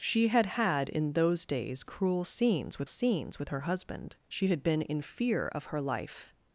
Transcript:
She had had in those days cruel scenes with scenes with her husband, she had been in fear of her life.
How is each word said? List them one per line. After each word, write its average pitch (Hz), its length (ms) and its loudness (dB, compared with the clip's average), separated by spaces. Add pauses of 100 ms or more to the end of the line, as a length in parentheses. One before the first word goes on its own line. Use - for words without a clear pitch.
She 226 260 4
had 220 180 4
had 170 420 0
in 151 240 0
those 165 320 4
days 123 380 -4
cruel 180 420 0
scenes - 540 2
with 143 100 -4
scenes 180 520 -2
with 147 100 -6
her 139 120 -4
husband, - 560 -4 (120)
she - 200 0
had 156 140 2
been 156 200 2
in 151 180 -2
fear 190 460 -2
of - 260 -6
her 151 80 -2
life. 123 540 -6 (200)